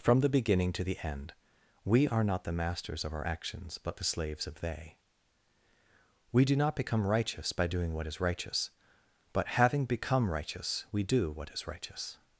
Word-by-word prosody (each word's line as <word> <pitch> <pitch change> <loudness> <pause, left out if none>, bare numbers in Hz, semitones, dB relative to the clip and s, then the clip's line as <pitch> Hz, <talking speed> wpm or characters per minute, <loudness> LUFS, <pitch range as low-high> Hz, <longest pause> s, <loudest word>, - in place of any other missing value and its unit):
"From 120 +2 +6
the 145 - +4
beginning 100 -10 +3
to 90 - -2
the 95 0 -3
end 70 -3 -7 0.5
we 120 +9 +6
are 115 -4 +2
not 90 -3 0
the 85 0 -3
masters 85 -2 -3
of 80 - -6
our 75 -1 -5
actions, - - -5
but - - -7
the - - -5
slaves 75 -2 0
of - - -11
they. 80 -1 -7 1.3
"We 125 +3 +7
do 140 +1 +4
not 145 +2 +2
become 115 -6 0
righteous 110 +3 +1
by 90 -2 +1
doing 85 -1 -2
what 80 0 -4
is 80 +2 -7
righteous, 90 -1 0 0.6
but - - -1
having 125 +3 +5
become 125 -2 +1
righteous 80 -2 -3
we 105 - 0
do 100 -5 +2
what 75 0 -10
is - - -5
righteous. - - -8
95 Hz, 185 wpm, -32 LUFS, 80-120 Hz, 1.3 s, We